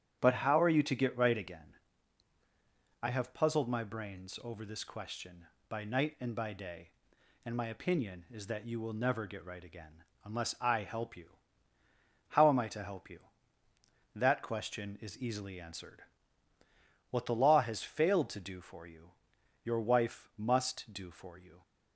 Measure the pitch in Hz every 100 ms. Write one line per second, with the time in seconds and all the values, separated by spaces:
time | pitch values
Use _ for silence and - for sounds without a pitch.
0 | _ _ 127 123 135 156 170 156 143 120
1 | 127 120 123 113 92 82 78 - _ _
2 | _ _ _ _ _ _ _ _ _ _
3 | 120 127 123 - 156 151 120 120 107 113
4 | 104 92 92 - 120 107 104 107 - 110
5 | 95 - 90 87 85 _ _ 107 107 127
6 | 151 - 120 113 110 95 92 87 92 _
7 | _ _ _ _ 117 120 113 110 - 180
8 | 104 90 85 113 98 107 117 117 113 110
9 | 123 117 101 98 87 90 87 87 78 80
10 | _ _ 104 113 113 - 123 117 98 113
11 | 117 90 80 _ _ _ _ _ _ _
12 | _ _ _ - 156 131 110 107 98 95
13 | - 85 _ _ _ _ _ _ _ _
14 | _ 107 127 120 - 110 - - 101 101
15 | 107 - 120 104 98 92 82 - 82 -
16 | - _ _ _ _ _ _ _ _ _
17 | _ 123 - 113 135 156 120 107 - -
18 | 165 196 131 104 90 92 - 87 85 80
19 | 85 _ _ _ _ _ 117 117 110 123
20 | 117 - - - 110 127 - - - 95
21 | 90 - 92 87 90 90 _ _ _